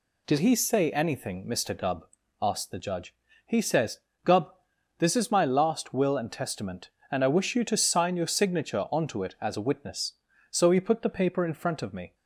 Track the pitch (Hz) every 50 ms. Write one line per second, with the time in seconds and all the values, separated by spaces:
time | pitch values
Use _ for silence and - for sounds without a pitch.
0 | _ _ _ _ _ - 156 143 160 254 254 - - - - 214 170 143 - 147
1 | 156 170 135 - - 107 92 92 98 110 117 - - - 98 - - 92 90 82
2 | - _ _ _ _ _ _ _ 110 101 92 - - - - 95 - - 92 90
3 | 85 - _ _ _ _ _ _ _ _ - 233 190 - - 147 113 104 - _
4 | _ _ _ _ _ - 180 185 151 - - _ _ _ _ _ _ _ _ _
5 | 160 170 - 247 208 - 214 196 170 135 127 139 156 165 151 - - - - 127
6 | 139 139 139 131 117 110 - - 135 - - - 107 95 90 90 - - _ _
7 | _ _ - 135 131 135 147 160 - - - 240 233 - 220 208 - - - 180
8 | 170 180 180 175 165 - - - 208 190 175 165 127 - - 104 92 - - 156
9 | 165 147 - 107 92 92 - _ 113 107 95 107 104 127 - - _ 95 - -
10 | - - _ _ _ _ _ _ _ _ - - - 175 180 185 185 - 226 220
11 | - 208 - - 185 175 180 190 175 165 151 - - 175 165 - - 98 - 92
12 | 87 - _ _ _